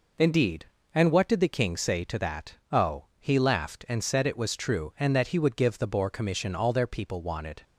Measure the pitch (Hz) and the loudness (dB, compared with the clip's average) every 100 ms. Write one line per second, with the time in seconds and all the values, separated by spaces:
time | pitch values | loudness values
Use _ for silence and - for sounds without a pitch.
0 | _ - 165 160 107 80 - _ _ 156 | _ 0 2 4 2 -2 -14 _ _ 2
1 | 165 165 190 208 175 - 101 87 - 87 | 4 4 4 2 2 2 0 0 -2 -2
2 | 87 92 92 78 - - _ 131 87 69 | -2 -4 -4 -6 -12 -20 _ 2 2 -2
3 | _ _ - 135 131 104 76 - - 117 | _ _ 0 2 2 0 -4 -12 -6 -4
4 | - 135 135 - 110 - - 101 76 - | 0 0 0 -2 -6 -4 -2 -2 -4 -4
5 | 139 135 123 180 147 - 120 - 110 104 | 0 2 2 2 0 2 0 0 -2 0
6 | 95 - 104 90 101 87 117 123 123 - | -2 -2 -4 -4 -4 -2 0 0 -2 -4
7 | 101 92 85 80 78 73 _ | -6 -6 -6 -6 -8 -12 _